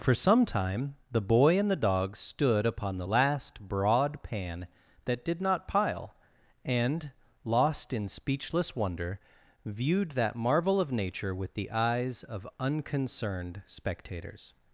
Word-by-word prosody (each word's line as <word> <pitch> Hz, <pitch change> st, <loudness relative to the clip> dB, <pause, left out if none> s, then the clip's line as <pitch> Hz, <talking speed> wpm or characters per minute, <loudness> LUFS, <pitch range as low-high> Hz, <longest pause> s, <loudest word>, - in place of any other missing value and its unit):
For 130 Hz, -3 st, +4 dB
some 215 Hz, -, +6 dB
time 115 Hz, -, -2 dB, 0.2 s
the 115 Hz, -2 st, +2 dB
boy 130 Hz, -, +6 dB
and 205 Hz, 0 st, +2 dB
the 195 Hz, -, +3 dB
dog 95 Hz, -, 0 dB
stood 115 Hz, -5 st, +1 dB
upon 100 Hz, -4 st, -2 dB
the 90 Hz, -, -5 dB
last 130 Hz, +8 st, +2 dB
broad 110 Hz, +9 st, +1 dB
pan 90 Hz, -5 st, -7 dB, 0.4 s
that 120 Hz, -1 st, -3 dB
did 170 Hz, +2 st, -2 dB
not 190 Hz, -2 st, 0 dB
pile -, -, 0 dB, 0.5 s
and, 135 Hz, +5 st, 0 dB, 0.3 s
lost 125 Hz, +7 st, +2 dB
in 105 Hz, -5 st, -2 dB
speechless 140 Hz, -, 0 dB
wonder, 90 Hz, -4 st, -4 dB, 0.5 s
viewed 150 Hz, -, 0 dB
that 120 Hz, -3 st, 0 dB
marvel 165 Hz, +12 st, +3 dB
of 180 Hz, -, 0 dB
nature 100 Hz, -4 st, -3 dB
with 95 Hz, 0 st, -6 dB
the 100 Hz, -3 st, -6 dB
eyes 120 Hz, +2 st, 0 dB
of 105 Hz, -4 st, -10 dB
unconcerned 130 Hz, -10 st, -3 dB
spectators. 85 Hz, -6 st, -8 dB
120 Hz, 140 wpm, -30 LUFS, 100-145 Hz, 0.5 s, some